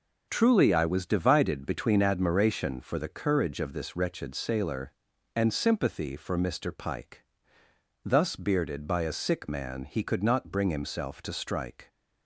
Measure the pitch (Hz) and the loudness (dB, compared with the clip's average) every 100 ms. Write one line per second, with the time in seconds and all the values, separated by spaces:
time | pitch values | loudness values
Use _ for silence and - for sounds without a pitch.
0 | _ _ _ - 240 226 127 82 82 92 | _ _ _ 2 6 8 6 6 4 0
1 | - 101 101 - 98 71 69 92 117 104 | 0 2 4 4 4 0 -4 -2 2 4
2 | 101 92 90 90 110 - 76 64 - 82 | 4 2 2 4 2 0 -4 -4 -6 -6
3 | 76 - 151 147 87 73 73 76 69 85 | -6 -6 -2 0 0 -2 -6 -6 -6 -4
4 | 90 - 69 - - 113 87 67 67 _ | -4 -4 -10 -8 -4 -2 -2 -4 -8 _
5 | _ _ _ - 113 - 226 220 120 - | _ _ _ 0 0 2 0 2 -2 -2
6 | 73 69 - 90 90 - 90 - 85 64 | -6 -8 -4 0 0 -2 -8 -6 -8 -8
7 | - - _ _ _ _ _ _ _ _ | -10 -20 _ _ _ _ _ _ _ _
8 | - 135 147 - 92 92 76 73 76 87 | 0 2 2 -4 0 0 0 -6 -2 -2
9 | 82 - - 165 - 71 65 65 67 110 | -2 -4 -2 -2 -2 -4 -4 -8 -4 -4
10 | - 104 107 127 - 98 98 76 71 - | -2 0 2 0 -2 -2 0 0 -4 -6
11 | 69 - - - - 87 62 - - _ | -6 -8 -10 -8 -4 -4 -6 -14 -20 _
12 | _ _ | _ _